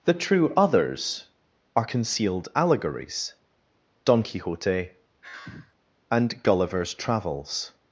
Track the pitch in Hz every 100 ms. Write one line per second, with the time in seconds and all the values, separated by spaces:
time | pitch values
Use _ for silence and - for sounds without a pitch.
0 | - 175 - 190 156 - 196 110 65 67
1 | - - - _ _ _ _ - 113 123
2 | 113 - 104 92 85 143 170 120 80 64
3 | 65 - - _ _ _ _ _ _ _
4 | - 117 110 90 90 85 98 92 90 _
5 | _ _ - - - - - _ _ _
6 | _ 117 117 - - 92 90 92 87 -
7 | - 113 90 71 73 - - _ _